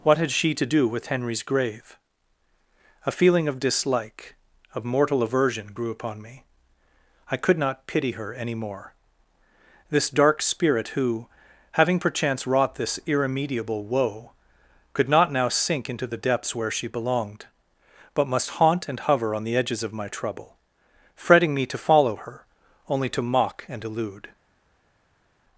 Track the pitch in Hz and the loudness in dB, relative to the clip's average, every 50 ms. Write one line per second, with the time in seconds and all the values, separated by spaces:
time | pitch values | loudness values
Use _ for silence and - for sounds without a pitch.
0 | - 156 151 156 165 143 - - - 160 151 - 143 120 147 156 131 110 117 120 | 6 6 4 6 4 -2 0 0 0 0 0 0 -2 2 4 2 2 2 0 -4
1 | - - 139 127 123 120 113 107 - - 135 135 127 117 104 113 - - - _ | -4 -4 -4 -4 -4 -4 -6 -6 -4 -2 0 0 0 -2 -4 -10 -18 -20 -20 _
2 | _ _ _ _ _ _ _ _ _ _ _ _ _ _ _ _ _ _ _ _ | _ _ _ _ _ _ _ _ _ _ _ _ _ _ _ _ _ _ _ _
3 | - 139 - - 180 180 175 175 156 147 131 131 131 127 - - - 139 127 120 | -6 -6 0 4 4 6 6 4 0 0 -4 0 0 0 0 0 0 0 -2 -2
4 | 110 - _ - - - - _ _ _ _ _ _ _ - 123 110 120 123 135 | -2 -6 _ -20 -20 -20 -20 _ _ _ _ _ _ _ -10 -8 -4 -2 2 2
5 | 143 143 147 131 117 107 123 131 135 131 113 110 101 101 101 113 117 117 110 - | 2 2 2 0 0 0 2 0 0 0 -2 -4 -12 -14 -10 -8 -6 -6 -6 -6
6 | - 113 107 107 107 117 131 135 _ _ _ _ _ _ _ _ _ _ _ _ | -8 -10 -10 -10 -16 -18 -20 -20 _ _ _ _ _ _ _ _ _ _ _ _
7 | _ _ _ _ _ - 135 123 - - 175 160 143 135 131 - _ - - 156 | _ _ _ _ _ -6 -6 0 2 2 2 4 2 -2 -4 -6 _ -4 -4 -2
8 | - 127 110 113 107 101 117 127 117 117 117 113 110 104 98 95 92 - _ _ | -2 -2 -4 -6 -10 -10 -8 -8 -8 -6 -6 -6 -8 -8 -10 -12 -14 -18 _ _
9 | _ _ _ _ _ _ _ _ _ _ _ _ _ _ _ _ _ _ 151 147 | _ _ _ _ _ _ _ _ _ _ _ _ _ _ _ _ _ _ -2 0
10 | - - 131 147 143 151 151 - - - - _ 175 156 135 113 107 - - 143 | 0 2 4 6 6 6 4 2 -4 -6 -2 _ 2 2 2 2 -2 -4 -4 -2
11 | 131 123 113 113 117 _ _ _ - - - _ _ _ - - 160 165 185 175 | 0 0 -2 -4 -6 _ _ _ -20 -20 -20 _ _ _ 2 4 4 4 4 2
12 | - 170 - - - 143 135 127 - 127 131 135 131 131 - - 120 - - - | 0 -2 -2 0 0 0 0 -2 -2 0 2 2 2 2 0 -4 -4 -4 -4 -8
13 | _ 175 147 143 139 131 131 135 143 139 135 113 110 110 110 107 104 104 120 135 | _ -2 0 0 0 0 -2 -4 -4 -2 -4 -4 -4 -4 -4 -6 -4 -2 0 2
14 | 131 110 101 107 123 - _ _ _ _ _ _ _ _ _ _ _ _ _ - | 2 0 -2 -8 -16 -20 _ _ _ _ _ _ _ _ _ _ _ _ _ -2
15 | 131 123 147 160 175 156 143 131 127 120 - - - - 165 139 117 - 123 113 | 2 4 4 4 4 4 2 0 0 0 0 -2 -2 -2 -2 -4 -2 -6 -6 -6
16 | 127 117 117 110 - 127 123 117 - - - 120 113 110 - - - 113 - 120 | -6 -6 -6 -4 0 0 0 0 -2 -6 -6 -4 -4 -4 -4 -6 -8 -6 -6 -4
17 | 113 123 127 120 110 104 104 - - - _ _ _ _ _ _ _ _ _ - | -4 -2 -2 -2 -2 -4 -10 -16 -20 -20 _ _ _ _ _ _ _ _ _ -20
18 | - - _ 147 143 135 127 127 - - - - 165 160 170 180 - - 131 117 | -20 -4 _ -2 0 2 0 -2 -2 -4 0 2 4 4 4 2 -4 -6 -8 -4
19 | - - 147 123 113 110 107 107 110 113 117 123 123 - 123 104 113 104 107 107 | 2 2 2 2 2 -2 -2 -4 -4 0 0 0 0 0 -4 -4 -4 -6 -6 -8
20 | 104 101 - - - 107 98 - 107 - _ _ _ _ _ _ _ _ _ _ | -8 -8 -8 -6 -6 -6 -6 -8 -14 -18 _ _ _ _ _ _ _ _ _ _
21 | _ _ _ - - - 175 170 170 156 143 139 131 123 - 110 - - 156 151 | _ _ _ -16 6 6 8 8 8 4 2 -2 -2 -4 -6 -6 4 6 6 6
22 | 139 120 104 95 - 120 127 - _ _ _ _ _ _ _ _ _ - 143 135 | 6 4 0 -4 -10 -14 -16 -16 _ _ _ _ _ _ _ _ _ -4 -2 -2
23 | 135 123 - - 120 120 127 127 113 98 - - - - 139 110 117 113 107 113 | -2 -2 -2 -2 -2 2 2 2 2 0 -4 -12 -14 -12 -12 -10 -8 -8 -6 -6
24 | 113 104 95 107 - - _ _ _ _ _ _ _ _ _ _ _ _ _ _ | -6 -6 -8 -12 -18 -20 _ _ _ _ _ _ _ _ _ _ _ _ _ _
25 | _ _ _ _ _ _ _ _ _ _ _ | _ _ _ _ _ _ _ _ _ _ _